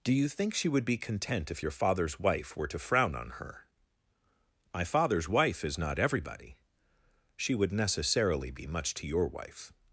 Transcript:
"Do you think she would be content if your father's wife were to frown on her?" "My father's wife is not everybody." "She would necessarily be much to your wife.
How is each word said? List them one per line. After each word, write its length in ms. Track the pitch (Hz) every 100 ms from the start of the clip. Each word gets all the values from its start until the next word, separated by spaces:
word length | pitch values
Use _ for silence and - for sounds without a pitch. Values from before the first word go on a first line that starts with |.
"Do 100 | -
you 140 | 135 143
think 260 | - 208
she 140 | - 170
would 180 | 139
be 120 | 120 120
content 540 | - 104 - 107 78
if 120 | -
your 100 | 78
father's 480 | - 98 92 80 -
wife 360 | 101 78 71 -
were 120 | 73
to 120 | -
frown 360 | - 127 113
on 160 | 65 58
her?" 380 | - - - _ _ _ _ _ _ _ _ _ _ _
"My 120 | 90
father's 440 | 87 151 160 92 78
wife 360 | 117 151 90
is 120 | 78 76
not 220 | 78 71
everybody." 600 | 135 120 71 53 58 - _ _ _ _ _ _ _ -
"She 180 | -
would 180 | 120 95
necessarily 800 | 101 104 - - 123 101 73 65
be 160 | 65 65
much 280 | 82 -
to 120 | - 76
your 200 | 80 78
wife. 460 | 65 - - - _ _